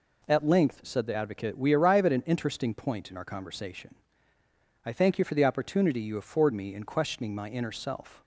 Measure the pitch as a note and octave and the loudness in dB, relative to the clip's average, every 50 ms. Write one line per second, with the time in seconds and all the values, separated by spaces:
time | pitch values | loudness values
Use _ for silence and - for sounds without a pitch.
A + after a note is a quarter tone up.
0 | _ _ _ _ _ - D3+ D3+ D3 D3 E3+ D3 D3 C3 - - - - - C3 | _ _ _ _ _ 0 0 2 4 4 6 6 6 4 2 -6 -18 -4 -4 -4
1 | A2+ A#2 G#2 G#2+ G#2+ G#2 G#2 - B2 A2 F#2 - B2+ C#3+ D3 D3 E3 F3+ G3 G3+ | -2 -2 -4 -4 -4 -6 -6 -6 -6 -6 -4 0 2 2 4 6 6 6 6 6
2 | F#3 E3+ C3+ B2+ - - E3+ D#3+ - C#3+ - - C3+ A#2 G#2+ - - D3 A#2 G2+ | 4 4 2 2 2 0 0 0 0 -4 -4 -2 -4 -4 -4 -4 -4 -4 -4 -4
3 | F#2 - F#2 F2+ F2+ - G#2+ G2 F#2+ F2 - - G#2 F#2 F2+ - - - - _ | -8 -12 -12 -12 -10 -8 -8 -8 -8 -10 -10 -10 -10 -10 -10 -14 -18 -18 -20 _
4 | _ _ _ _ _ _ _ _ _ _ _ _ _ _ _ _ _ B2 A#2 - | _ _ _ _ _ _ _ _ _ _ _ _ _ _ _ _ _ -10 0 2
5 | F#3 G3 F3+ - F#3 - D#3 D3 C#3+ C3 - - B2+ - - G3 G3 F3 B2+ A#2 | 2 4 4 2 -2 0 2 4 4 4 2 -2 -8 -2 0 2 2 2 0 -2
6 | G#2+ G#2+ G#2+ G#2 - - - D#3+ D#3 D3 A#2+ G2+ G2 G2+ F#2+ G#2 G#2+ - - D#3 | -4 -4 -6 -8 -8 -4 2 4 4 4 2 0 -6 -6 -8 -10 -12 -4 -4 -4
7 | D3 - - - B2 G#2+ G2+ G2+ G#2 G#2+ A#2 B2 A#2+ A2 - - - C#3 C3 - | -2 -2 -6 -6 -6 -6 -6 -6 -8 -6 -6 -6 -6 -6 -6 -8 -8 -8 -8 -8
8 | - - - - _ | -12 -18 -20 -20 _